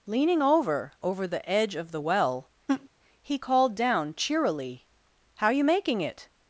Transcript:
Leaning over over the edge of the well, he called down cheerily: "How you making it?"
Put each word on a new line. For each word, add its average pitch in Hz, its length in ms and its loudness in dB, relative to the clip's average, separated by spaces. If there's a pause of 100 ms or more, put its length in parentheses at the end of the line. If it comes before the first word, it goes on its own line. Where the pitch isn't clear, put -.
Leaning 302 340 2
over 220 500 2 (100)
over 185 260 -4
the 170 220 -6
edge 202 260 0
of 165 160 -8
the 160 80 -6
well, 147 500 0 (720)
he 285 180 -6
called 262 380 2
down 190 400 0
cheerily: 156 720 -2 (480)
"How 214 140 0
you 277 160 2
making 302 380 0
it?" - 260 -8 (200)